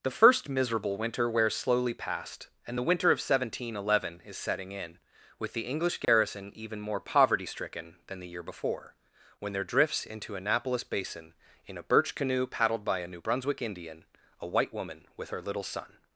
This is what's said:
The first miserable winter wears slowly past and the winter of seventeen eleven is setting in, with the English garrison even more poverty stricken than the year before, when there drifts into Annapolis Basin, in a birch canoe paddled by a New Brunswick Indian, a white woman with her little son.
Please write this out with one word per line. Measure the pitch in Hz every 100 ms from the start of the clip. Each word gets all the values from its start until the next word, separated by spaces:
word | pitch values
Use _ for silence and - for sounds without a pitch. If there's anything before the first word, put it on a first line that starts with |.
The | 131
first | - 233 254 -
miserable | 131 123 113 104 98
winter | 113 110 120
wears | 113 110
slowly | - - 123 123
past | 120 - 85 - - - _ -
and | 120
the |
winter | 127 175 180
of | 147
seventeen | - 135 120 - 120
eleven | 107 101 104 87 87
is | 104 95
setting | - 95 95
in, | 98 87 85 _ _ - _
with | 110
the | 117 107
English | 151 170 -
garrison | 127 113 107 104 98
even | - 110 107
more | 104 104
poverty | - 147 131 104
stricken | 90 - 87 85 82 87
than | - 95
the | 90
year | 87
before, | 85 - 127 90 - _ _ _ - _
when | 104
there | 98
drifts | 92 123 156 -
into | - 107 -
Annapolis | 98 98 117 131 123
Basin, | - 104 95 82 80 _ _ _
in | - 95
a |
birch | - 131 156
canoe | - 135 131
paddled | 127 - 113 110
by | 104 92
a | 87
New | 90
Brunswick | 110 127 131 139
Indian, | 117 87 82 80 _ _ _ _
a | 87
white | 101 135
woman | 110 90 78 _
with | - 90
her | 95
little | 95 101
son. | 95 92 87 - _